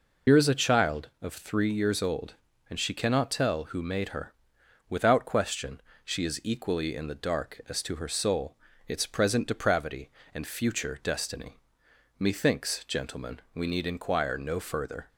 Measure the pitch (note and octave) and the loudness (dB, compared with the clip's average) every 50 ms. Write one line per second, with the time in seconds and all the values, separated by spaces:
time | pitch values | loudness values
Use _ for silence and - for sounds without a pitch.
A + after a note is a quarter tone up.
0 | _ _ _ _ _ C3 C#3 D3+ D3 D3 C3 C3+ - - B2 A#2 G2+ D#2 D2+ D2+ | _ _ _ _ _ 8 8 8 8 4 2 2 2 4 6 6 4 4 0 -4
1 | - - _ _ - F#2+ - - - - - G#2+ G#2 G#2+ G#2+ G#2 G#2 G#2 G2+ - | -8 -10 _ _ -10 -10 -10 -10 -10 -2 2 2 2 2 2 2 2 2 2 0
2 | F#2+ F#2 E2 - - E2+ - _ _ _ _ _ _ _ - E2+ - - - - | 0 0 -2 -2 -6 -10 -16 _ _ _ _ _ _ _ -6 -4 -4 -4 -2 -2
3 | - A#2 B2 C3+ B2+ - - - C#3 A#2 E2+ D#2 D#2 - - F#2 E2+ E2+ F#2 G2 | 0 2 2 2 2 0 -2 0 0 0 0 -2 -4 -4 -6 -4 -4 -2 -2 -2
4 | G2 - - D2 - - _ _ _ _ _ _ _ _ _ _ _ _ F#2 F2 | -2 -4 -4 -8 -8 -8 _ _ _ _ _ _ _ _ _ _ _ _ -2 4
5 | - A2 C3 A#2+ - - - A2+ F#2+ - - - - C2+ C2 - _ - - - | 6 6 6 6 4 2 2 2 2 2 -4 -6 -6 -8 -10 -12 _ -20 -20 -20
6 | _ - - - E2+ E2 D2+ - - G#2+ A#2 A#2+ - - F2+ E2+ D#2+ D#2+ A#1+ C2 | _ -6 -2 -2 0 0 -2 -2 -2 -4 -4 -2 0 -2 0 0 0 -2 -2 -4
7 | D#2 D2+ C#2+ D2 - F2+ E2+ D#2 D2+ - - - - - D#2+ - - - F2+ D#2 | -6 -6 -8 -4 -2 0 0 0 -2 -6 -14 -18 -12 -8 -6 -6 -4 -4 -6 -6
8 | D#2+ D2 - - - G#2+ F#2+ D#2+ C#2 C2 _ _ _ - - - - - - - | -4 -4 -4 0 2 2 2 2 -2 -6 _ _ _ -20 -20 -20 -8 -8 -4 -4
9 | - - - - G#2 G2+ A2 A#2+ - - A2+ - - G#2+ F2+ E2 D2 D2+ C#2 C2+ | -4 -4 2 2 2 4 4 0 0 0 -4 0 2 4 4 4 2 -4 -8 -10
10 | C2 _ _ - - - _ D#2 D2+ - - - A#2 A#2 - - - D2 - - | -12 _ _ -20 -20 -12 _ -10 -8 -8 -4 0 0 0 0 0 -4 -4 -8 -4
11 | - - D2 - - - - C#2 - - - _ _ _ _ _ _ _ _ _ | -4 -4 -2 -2 -4 -6 -8 -10 -12 -14 -16 _ _ _ _ _ _ _ _ _
12 | _ _ _ _ F#2+ G2+ G2 - - D3 G2+ C#2+ - - - - - - - C#2+ | _ _ _ _ 0 0 0 4 4 2 2 2 -2 -6 -6 -6 -6 -4 -4 -4
13 | C2 - - C2+ B1+ A#1+ A1+ - _ _ _ E2 E2+ F2 F2 F2+ E2+ F2 F2 D#2 | -4 -6 -10 -10 -10 -10 -10 -12 _ _ _ -4 -2 0 0 -2 -2 -2 -6 -6
14 | - - F2+ E2 D2 C2+ B1+ C2 C#2+ D2 E2 F2+ - - - D#2 C#2+ - - - | -2 0 0 0 0 0 -2 -4 -4 -4 -4 -4 -4 -4 -4 -4 -4 -6 -8 -12
15 | - _ _ | -12 _ _